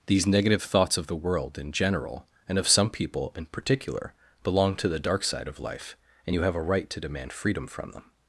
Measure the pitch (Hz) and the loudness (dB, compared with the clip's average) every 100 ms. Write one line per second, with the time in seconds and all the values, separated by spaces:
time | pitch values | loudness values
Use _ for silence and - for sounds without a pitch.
0 | - 98 101 101 104 104 - 101 92 - | 4 4 6 4 6 2 4 4 4 0
1 | 80 85 87 87 65 - 73 - 95 90 | -2 -4 -2 -2 -2 -8 -8 0 0 0
2 | - 64 - _ - 95 92 - 107 - | -4 -10 -14 _ -2 0 4 4 4 0
3 | 82 69 67 - 80 - - 135 - 57 | -4 -4 -6 -8 -10 -8 -2 -2 -2 -6
4 | - _ _ _ - 95 98 95 98 80 | -8 _ _ _ 2 4 4 2 -2 -2
5 | 87 98 - - 67 73 - - - - | 0 0 0 -4 -8 -8 -8 -8 -14 -18
6 | _ _ - 87 92 85 80 95 - - | _ _ -4 0 0 0 0 0 -2 -10
7 | 73 71 64 - 107 98 - - - - | -8 -8 -8 -4 -2 -2 -6 -10 -10 -12
8 | - _ | -20 _